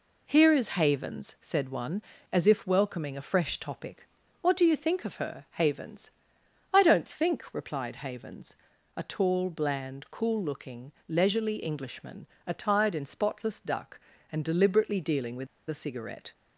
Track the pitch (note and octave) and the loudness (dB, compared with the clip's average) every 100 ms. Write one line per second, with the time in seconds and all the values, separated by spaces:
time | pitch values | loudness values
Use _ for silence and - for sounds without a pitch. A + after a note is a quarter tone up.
0 | _ _ - D4+ D#4+ D4+ A3+ - D3+ C3+ | _ _ 2 6 8 6 2 2 4 4
1 | D3 D3 - - - D3+ C3 B2+ B2 F#3+ | -2 -8 -10 -12 -2 -2 -2 -4 -4 -4
2 | - - _ F#3 E3+ G#3 - F#3 G3+ E3+ | -6 -20 _ 4 4 4 4 2 2 -2
3 | D3 C#3 - F#3 E3+ - - - - - | -6 -8 0 0 0 -6 -8 -8 -10 -12
4 | _ _ _ _ F4 F#4 E4+ D#4 D#4 F4+ | _ _ _ _ 0 4 4 4 0 -2
5 | G3+ - B2+ C#3 - - D#3+ C#3+ D#2 - | -4 -4 -6 -6 -14 0 0 0 -10 -12
6 | - _ _ _ _ _ _ F#4+ F4 F#3 | -14 _ _ _ _ _ _ 6 8 6
7 | E3+ - F4 E4 - D3+ - C#3+ A#2+ A#2 | 2 -2 0 0 -4 -8 -4 -6 -6 -6
8 | C#3 B2+ - F2+ - - _ _ _ - | -8 -8 -10 -12 -14 -16 _ _ _ -10
9 | - - F#3+ F#3 F#3 D#3+ D3 C#3 C3 C3+ | -8 -2 0 2 -2 -2 -2 -2 -6 -10
10 | - - A3+ A3 E3 C#3 - A#2+ C3 _ | -14 -4 -2 0 -2 -6 -8 -12 -14 _
11 | - E3 G3 G#3+ A3 G#3+ D#3 D3+ C3+ - | -2 2 2 2 -2 -4 -4 -4 -6 -10
12 | - - D3 _ - E3+ - G3+ G#3+ E3+ | -14 -14 -18 _ -8 -4 0 2 2 -2
13 | C#3 - G#3 - A3 - D#3 C3 - - | -6 -2 -2 -2 -6 -6 -4 -6 -6 -20
14 | _ _ _ D#3 D3+ E3+ G3 G3+ G#3+ F#3+ | _ _ _ -4 -2 2 4 4 2 -2
15 | D#3+ D3 A#2+ B2 C3+ _ - D3+ D3+ A#2+ | 0 -2 -2 -8 -10 _ -8 -6 -6 -8
16 | A2 G2+ - _ _ | -10 -12 -14 _ _